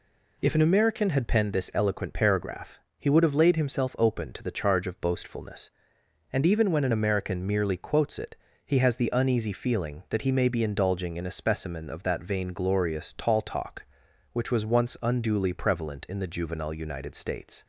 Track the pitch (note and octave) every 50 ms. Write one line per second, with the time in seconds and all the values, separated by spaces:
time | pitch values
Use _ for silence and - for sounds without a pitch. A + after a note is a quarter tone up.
0 | _ _ _ _ _ _ _ _ - D3 - D#3 D#3 D#3+ F3+ G3+ A3 A3+ A3 -
1 | G#3+ G3 C#3 C#3 A#2 - - A2+ G#2+ G#2 G2 F#2+ - - - F#2+ G#2 G2+ F#2 -
2 | G2 D#2 - - A2 G#2 G2 F2+ - - - - - - - _ _ _ _ _
3 | - C#3+ C#3 D#3+ E3 D3+ C#3 C#3+ E3 F3 E3+ D#3+ D3+ C3+ - - C3 B2+ - -
4 | A2+ A2+ - - E2 - - - - F#2+ - - - G2+ F#2+ F#2 F2+ F#2 E2+ _
5 | - F2 F2 - - - - - D2 - - - - - _ _ _ _ _ _
6 | _ _ _ _ _ _ - C3 C#3 F3 G#3 G#3 A3 G3+ E3 D3 C#3 B2+ A#2 A2
7 | G#2+ G#2+ G#2+ G2+ - - F#2+ F2+ F2+ G2 G#2 G#2 G#2 G2+ F#2+ - - - - D3+
8 | D3+ - - - A#1 - - _ _ _ _ _ _ - C#3+ B2+ B2+ B2+ A#2 -
9 | A#2+ - - B2+ C3 C3 B2+ A#2+ A2 G#2+ G2 - - B2 A#2 G2+ E2 D2+ D2 D#2
10 | - _ - A2 - C3+ C3 C3 B2+ B2+ A#2+ A#2 A2+ G#2+ G#2 G2+ G2 F#2 F#2 F2
11 | F#2 F2 E2 E2+ F2+ F2+ - - _ A2+ G#2 - - F2+ E2+ E2 D#2+ D2 C2 E2+
12 | - F#2 F2 - - F#2+ G2+ F#2+ F#2 F#2 F2 - F#2 F#2 G2 F#2+ F2+ E2+ D#2 D#2
13 | - - - - - A#2+ A2 A2 - - - C#2+ - - - - - - _ _
14 | _ _ _ _ _ _ _ A#2+ A#2 - B2 A2+ G#2+ G#2+ A#2 A#2+ A#2+ A#2+ - -
15 | - A#2 B2 B2 A2+ A2+ G#2+ G#2 F#2+ F#2 F2 - - A2 F#2+ E2+ D#2+ D2+ C#2+ C#2
16 | - - G2 G2+ F#2+ E2+ E2 F2 E2+ D2+ D#2+ D#2+ D#2 D#2 D#2+ D#2+ D#2+ D#2 D2 C2+
17 | C2+ D2 - - - - D2 G#1+ - - - - -